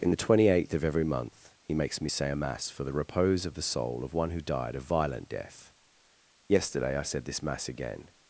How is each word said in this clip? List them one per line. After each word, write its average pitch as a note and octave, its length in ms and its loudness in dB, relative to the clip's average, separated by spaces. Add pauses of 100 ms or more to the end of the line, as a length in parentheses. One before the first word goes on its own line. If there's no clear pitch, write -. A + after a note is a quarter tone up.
"In F#2 80 2
the F2+ 100 4
twenty A2 300 6
eighth F2+ 260 4
of D#2+ 120 0
every D#2+ 180 2
month C2 540 -4 (100)
he D#2+ 60 -2
makes D2+ 280 -2
me D#2 80 -4
say C#2+ 240 -2
a C#2+ 60 -2
mass C#2+ 320 -4
for - 160 -8
the C2+ 80 -4
repose F2+ 540 2
of D2+ 80 -6
the - 80 -8
soul A#1+ 420 -2
of C2+ 80 -8
one E2 200 0
who E2 100 -4
died B1+ 340 -4
a C2+ 40 -6
violent C#2 500 0
death; - 420 -12 (800)
yesterday C#2 480 2
I C#2+ 40 -2
said C#2+ 220 -6
this - 180 -8
mass D2 280 -4
again." B1 400 -10 (200)